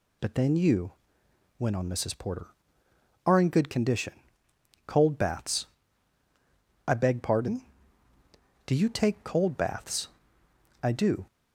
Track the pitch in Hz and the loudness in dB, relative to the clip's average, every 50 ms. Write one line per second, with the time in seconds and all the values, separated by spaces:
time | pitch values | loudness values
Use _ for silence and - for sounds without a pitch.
0 | _ _ _ _ - 104 - 127 127 139 151 165 180 170 117 92 87 98 - _ | _ _ _ _ -6 -2 0 0 2 2 2 2 4 4 2 2 0 -6 -12 _
1 | _ _ _ _ _ _ _ _ _ _ _ _ 123 113 101 95 90 90 90 - | _ _ _ _ _ _ _ _ _ _ _ _ -4 -2 -2 -2 -4 -4 -4 -6
2 | - - - _ - 104 90 90 - - _ _ _ _ _ _ _ _ _ _ | -6 -8 -10 _ -8 -8 -8 -8 -10 -16 _ _ _ _ _ _ _ _ _ _
3 | _ _ _ _ _ 170 185 185 180 170 - 160 151 - - 131 117 127 120 - | _ _ _ _ _ 4 4 4 4 4 2 2 0 2 -2 -2 0 0 0 -2
4 | - - - - _ _ _ _ _ _ _ _ _ _ _ _ _ - - 147 | -4 -8 -12 -16 _ _ _ _ _ _ _ _ _ _ _ _ _ 0 4 4
5 | 151 156 147 - 107 85 82 - - - - - - _ _ _ _ _ _ _ | 4 4 2 0 -2 -2 -2 -6 -8 -6 -6 -6 -8 _ _ _ _ _ _ _
6 | _ _ _ _ _ _ _ _ _ _ _ _ _ _ _ _ _ - 135 117 | _ _ _ _ _ _ _ _ _ _ _ _ _ _ _ _ _ -2 0 2
7 | 127 127 127 120 - - 110 113 120 170 226 254 - - _ _ _ _ _ _ | 2 0 0 0 -2 0 0 0 0 -2 -6 -6 -10 -16 _ _ _ _ _ _
8 | _ _ _ _ _ _ - _ _ _ _ _ _ - 131 143 202 226 226 - | _ _ _ _ _ _ -20 _ _ _ _ _ _ -2 0 0 0 0 0 0
9 | 220 208 208 - _ - - 165 190 190 131 - 87 95 101 - - - - - | 0 0 0 -2 _ -4 -2 0 0 0 0 -2 -4 -4 -4 -8 -10 -8 -8 -8
10 | - - _ _ _ _ _ _ _ _ _ _ _ _ _ _ - 120 120 127 | -8 -10 _ _ _ _ _ _ _ _ _ _ _ _ _ _ -2 -2 0 0
11 | 208 208 139 - 98 _ _ _ _ _ | 0 0 0 -2 -6 _ _ _ _ _